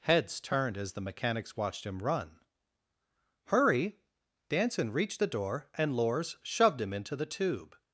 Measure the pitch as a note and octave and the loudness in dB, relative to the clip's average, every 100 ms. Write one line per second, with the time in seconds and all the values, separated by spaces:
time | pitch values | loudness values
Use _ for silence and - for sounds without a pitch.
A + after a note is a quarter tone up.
0 | - E3 - - - C3+ C3 G2 G2 - | 4 4 2 -10 -2 0 0 -2 -6 -6
1 | G2 - A#2+ A2+ G2 - G#2 - G#2 F#2+ | -8 -2 -2 -2 -4 -4 -4 -2 -8 -4
2 | A2+ D#3 D#2 - _ _ _ _ _ _ | -2 -2 -4 -16 _ _ _ _ _ _
3 | _ _ _ _ - A3 C#4 B2+ F#3+ - | _ _ _ _ 0 4 4 4 0 -8
4 | _ _ _ _ _ D3+ A#3 - A#2 A#2 | _ _ _ _ _ 0 0 0 -2 -2
5 | G#3 - F#3+ A2+ G2 C3 - - D#3 B2 | -2 -2 -2 0 -2 -4 -6 -2 0 2
6 | A#2 B2+ E3+ - - - A3+ C#3 G2+ G2+ | 2 0 -4 -10 -10 4 4 4 -4 -4
7 | G2+ C3+ D#3 - F#3+ A2+ D#2 - _ | -4 -6 -6 -2 -2 -2 -8 -20 _